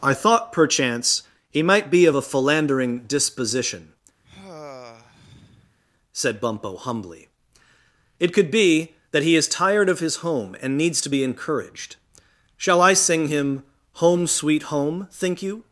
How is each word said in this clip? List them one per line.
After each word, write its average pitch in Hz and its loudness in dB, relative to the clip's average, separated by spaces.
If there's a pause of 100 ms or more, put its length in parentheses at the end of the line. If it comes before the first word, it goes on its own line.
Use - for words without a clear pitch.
"I 135 2
thought 226 2
perchance 127 0 (280)
he 147 -2
might 190 2
be 175 6
of 151 4
a 139 2
philandering 135 0
disposition," 117 -6 (2250)
said 110 -4
Bumpo 107 -6
humbly. 95 -10 (920)
"It 175 0
could 175 2
be 165 2 (140)
that 151 0
he 165 4
is 151 2
tired 190 2
of 175 -2
his 160 -4
home 117 -6
and 135 -4
needs 160 0
to 151 -8
be 139 0
encouraged. - -6 (640)
Shall 175 2
I 185 6
sing 165 2
him 143 -2 (300)
'Home 175 2
Sweet 151 0
Home,' 156 -4
think 180 -6
you?" 208 -10